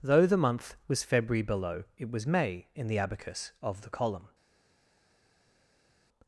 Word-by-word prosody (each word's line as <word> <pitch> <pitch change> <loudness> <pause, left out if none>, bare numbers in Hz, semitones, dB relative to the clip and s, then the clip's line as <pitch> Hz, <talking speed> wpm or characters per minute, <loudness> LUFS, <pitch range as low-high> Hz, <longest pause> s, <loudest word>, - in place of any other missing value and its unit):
Though 145 +5 +8
the 200 +2 +5
month 120 -8 +1
was 135 -5 +1
February 115 -2 +3
below 95 -5 -3
it 120 +2 -8
was 115 -1 -4
May 150 - +1
in 135 -6 -6
the 110 -1 0
abacus 100 -1 -4
of 100 0 -5
the 110 - -16
column. 110 -8 -3
115 Hz, 145 wpm, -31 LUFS, 100-135 Hz, -, Though